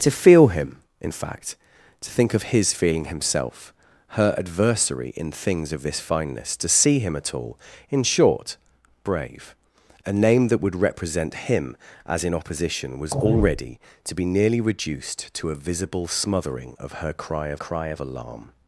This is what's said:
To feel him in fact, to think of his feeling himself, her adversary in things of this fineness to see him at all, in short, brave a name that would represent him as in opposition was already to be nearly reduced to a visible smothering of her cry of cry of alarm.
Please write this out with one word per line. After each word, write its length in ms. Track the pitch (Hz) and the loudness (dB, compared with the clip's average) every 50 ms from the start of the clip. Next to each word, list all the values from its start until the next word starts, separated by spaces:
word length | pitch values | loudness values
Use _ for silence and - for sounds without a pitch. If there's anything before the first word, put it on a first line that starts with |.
To 80 | - 147 | 2 2
feel 380 | - - - 185 175 170 151 | 0 6 8 10 12 12 10
him 300 | 113 87 78 69 67 - - _ _ _ _ | 8 6 0 -4 -6 -8 -18 _ _ _ _
in 120 | - 82 | -10 -10
fact, 440 | 80 - 82 78 - - - - - _ _ _ _ _ _ _ _ _ | -8 -6 -8 -8 -10 -12 -12 -14 -14 _ _ _ _ _ _ _ _ _
to 100 | - - | -16 -4
think 240 | - - 120 117 - | 2 2 2 2 2
of 160 | 104 - - | -2 -2 2
his 240 | - 113 98 - - | 2 2 2 2 0
feeling 320 | - 92 85 80 80 76 | 2 2 2 2 0 -4
himself, 680 | - 87 73 - - - 78 64 60 - - - - _ _ _ _ _ _ _ _ | -6 -8 -6 -4 -2 -2 -2 -2 -4 -8 -14 -20 -20 _ _ _ _ _ _ _ _
her 240 | - 110 104 104 - | 0 2 2 2 2
adversary 800 | - 92 90 82 87 104 117 117 104 - - 69 64 62 62 - | 0 -4 -4 0 2 2 2 4 2 0 -2 -2 -4 -6 -8 -8
in 160 | - 80 78 | -8 -8 -8
things 400 | 73 - - 104 92 82 78 73 | -8 -4 -2 -2 -2 -2 -2 -4
of 120 | 78 71 67 | -6 -6 -6
this 160 | 76 71 - | -6 -6 -6
fineness 580 | - - 82 80 80 73 64 55 57 - - | -4 -2 -2 -2 -2 -4 -8 -8 -8 -10 -8
to 100 | - - | -6 -2
see 300 | - - - - 147 143 | 2 2 4 4 4 4
him 180 | 135 107 90 78 | 2 0 -2 -4
at 200 | 73 - - - | -4 -6 -6 -8
all, 240 | 65 60 57 - _ - - - - - _ | -6 -8 -8 -12 _ -20 -20 -20 -20 -8 _
in 120 | 139 135 | -2 0
short, 560 | 123 - - - 160 104 67 - - - - _ _ _ _ _ _ _ _ _ _ | 0 0 4 6 6 6 6 2 -6 -12 -14 _ _ _ _ _ _ _ _ _ _
brave 520 | 101 95 80 67 62 - - - - - _ _ _ _ _ _ _ _ _ _ | -4 -4 -4 -4 -8 -12 -18 -20 -20 -20 _ _ _ _ _ _ _ _ _ _
a 100 | - 98 | -2 2
name 340 | 101 107 110 117 127 123 | 4 6 6 6 6 4
that 140 | 110 117 - | 2 2 0
would 140 | - 98 87 | 0 -2 0
represent 680 | 90 98 87 - - 95 82 78 85 80 78 - - - | 0 0 0 0 -4 -8 -4 -2 -2 -4 -4 -6 -10 -2
him 320 | - 123 87 71 62 60 _ - - - - _ | -2 -2 -2 -2 -6 -10 _ -20 -20 -20 -20 _
as 160 | - 82 85 82 | -4 -4 -2 -2
in 100 | 87 85 | -2 -2
opposition 640 | 82 - - 85 73 85 80 - - - 65 64 | -4 -4 -8 -6 -4 -4 -4 -4 -6 -8 -10 -8
was 140 | 65 76 78 | -8 -8 -4
already 680 | - 135 - 107 - - 104 92 73 67 65 60 62 - _ - - _ _ | -2 0 2 4 4 4 4 2 2 -2 -6 -12 -14 -18 _ -20 -20 _ _
to 120 | - 85 | -8 -4
be 100 | 82 90 | -2 -2
nearly 340 | 90 92 98 104 110 117 120 | 2 2 4 4 4 2 2
reduced 720 | 110 110 101 - - 80 76 67 - - - - - - _ | 0 -2 -2 -2 -4 -6 -6 -6 -8 -10 -10 -10 -12 -12 _
to 160 | - - 80 | -6 -6 -6
a 40 | 78 | -6
visible 520 | 71 71 87 87 82 95 90 - 92 85 | -6 -6 -6 -4 -4 -4 -4 -4 -6 -6
smothering 680 | 82 - - - 104 98 92 82 73 65 62 64 64 60 _ | -4 -4 -4 -2 0 0 0 -2 -2 -8 -8 -10 -14 -14 _
of 140 | 67 69 - | -14 -12 -10
her 200 | - 82 78 73 | -6 -6 -6 -6
cry 360 | - - - 80 76 76 76 | -8 -8 -6 -6 -4 -4 -6
of 120 | 73 | -6
cry 340 | 73 - - 87 82 80 80 | -8 -8 -8 -6 -6 -4 -6
of 120 | 78 71 | -6 -8
alarm. 500 | 71 65 64 62 60 58 58 57 58 60 _ _ _ | -8 -10 -10 -12 -12 -12 -14 -16 -18 -20 _ _ _